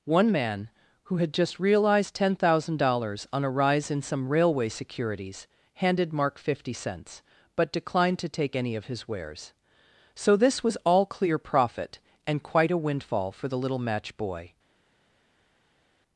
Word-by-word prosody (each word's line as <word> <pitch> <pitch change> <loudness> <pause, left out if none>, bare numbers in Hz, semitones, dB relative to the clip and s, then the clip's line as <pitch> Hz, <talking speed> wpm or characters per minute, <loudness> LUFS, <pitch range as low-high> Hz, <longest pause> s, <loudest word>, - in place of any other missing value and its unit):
One 180 +9 +5
man, 110 - -1 0.3
who 185 - -3
had 170 -3 0
just 175 +1 0
realized 205 +1 +4
ten 195 -1 +2
thousand 165 -3 +2
dollars 120 -7 0
on 135 +1 -1
a 135 - 0
rise 140 +3 +2
in 145 -1 -1
some 135 -2 -4
railway 150 -6 +3
securities, 105 -4 -7 0.3
handed 180 -2 +1
Mark 140 -2 -1
fifty 145 -4 -4
cents, 115 - -9 0.3
but 170 -1 +1
declined 180 +1 +1
to 175 - -5
take 145 -4 -3
any 125 -3 -2
of 105 -3 -7
his 120 -4 -9
wares. 90 -9 -9 0.6
So 205 -1 +5
this 250 +3 +3
was 230 -1 +1
all 185 +3 +6
clear 175 -5 -1
profit - - 0 0.3
and 150 -2 -2
quite 165 +1 +3
a 175 - +2
windfall 140 - -3
for 140 - -7
the 130 -1 -4
little 130 0 -2
match 110 -3 -4
boy. 90 -4 -8
145 Hz, 160 wpm, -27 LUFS, 120-175 Hz, 0.6 s, all